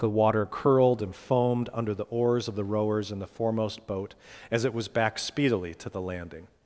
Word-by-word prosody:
The 115 - +3
water 110 -1 +4
curled 130 -4 +4
and 95 -2 -7
foamed 120 -1 +1
under 115 -2 -2
the 105 +1 -6
oars 120 0 +1
of 115 - -6
the 105 - -2
rowers 105 0 -1
in 100 - -7
the 95 - -8
foremost 110 -1 -2
boat 100 -2 -6 0.3
as 115 +2 +1
it 130 - 0
was 115 -3 -3
backed 110 +1 0
speedily 115 - 0
to - - -11
the 95 - -7
landing. 90 -2 -9
110 Hz, 210 wpm, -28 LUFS, 105-120 Hz, 0.3 s, water